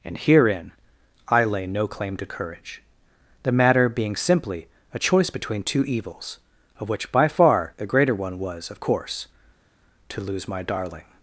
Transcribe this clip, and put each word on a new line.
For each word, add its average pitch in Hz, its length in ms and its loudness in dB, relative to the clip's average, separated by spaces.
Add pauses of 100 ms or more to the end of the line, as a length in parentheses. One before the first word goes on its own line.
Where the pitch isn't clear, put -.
And 85 140 -10
herein 110 540 4 (580)
I 117 140 6
lay 101 240 -2
no 101 200 -2
claim 98 300 -6
to 98 80 -8
courage; - 560 -12 (640)
the 131 80 0
matter 127 360 6
being 110 280 -2
simply 104 520 -2 (260)
a 120 60 -6
choice 185 320 2
between - 320 -6
two 135 220 -2
evils, 117 560 -8 (400)
of 104 100 -8
which - 220 -4
by 139 160 4
far 127 500 4
the 104 80 -6
greater 131 300 2
one 92 240 -8
was, 90 320 -8
of 101 80 -14
course, - 480 -4 (800)
to - 120 -10
lose 98 260 -8
my 95 140 -8
darling. 90 420 -6 (200)